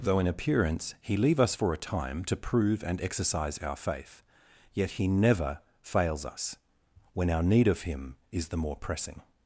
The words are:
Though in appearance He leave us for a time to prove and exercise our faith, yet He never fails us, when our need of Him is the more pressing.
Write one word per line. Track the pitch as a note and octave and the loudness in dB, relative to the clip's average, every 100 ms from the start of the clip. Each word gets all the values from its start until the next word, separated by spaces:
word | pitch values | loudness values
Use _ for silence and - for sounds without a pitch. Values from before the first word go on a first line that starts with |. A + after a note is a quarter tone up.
Though | G2 F#2+ | 2 2
in | |
appearance | F2+ F2 - C#3 E2 D#2+ - - | 2 0 0 2 2 0 -6 -12
He | - | -2
leave | G2+ C3 D3+ | 2 2 4
us | A#2+ | 2
for | - G2 | 2 -2
a | D#2 | -2
time | - F#2 C2 D2 | -4 -4 -4 -6
to | F#2 - | -4 -4
prove | - A#2+ G#2 G#2+ | 0 2 2 0
and | E2 F2+ | -2 -4
exercise | F#2+ - F#2 E2 D2+ - | -4 -4 -2 -2 -2 -4
our | C#2+ | -8
faith, | C#2+ - C#2 - - _ _ _ - _ | -4 -4 -6 -10 -20 _ _ _ -20 _
yet | - F#2 | -4 -4
He | - F#2 | 0 2
never | F#2+ A2+ G#2 C#2+ D2 _ _ | 4 4 4 0 -6 _ _
fails | - G2+ F2 D2+ | -2 0 0 -2
us, | C2+ - - - _ _ _ _ _ | -8 -10 -10 -12 _ _ _ _ _
when | - F2 | -2 0
our | E2 | 2
need | F2 A2+ A2+ | 4 6 6
of | F2 | 2
Him | F2+ C#2 C2+ C2 _ | -4 -8 -10 -16 _
is | F2+ D#2+ | -6 -4
the | E2+ | -4
more | D#2 | -4
pressing. | C#2 - D#2+ - D#2 _ _ | -6 -6 -6 -8 -12 _ _